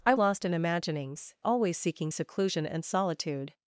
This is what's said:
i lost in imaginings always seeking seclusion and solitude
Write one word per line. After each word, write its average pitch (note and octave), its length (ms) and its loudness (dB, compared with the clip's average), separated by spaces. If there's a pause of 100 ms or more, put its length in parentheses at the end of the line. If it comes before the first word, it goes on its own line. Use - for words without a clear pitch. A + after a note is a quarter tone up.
i B3+ 120 6
lost G3+ 300 2
in F3 80 2
imaginings E3 880 -2
always A3 360 2
seeking D#3 340 -2
seclusion E3+ 600 -2
and E3 180 -4
solitude D#3+ 680 -2 (220)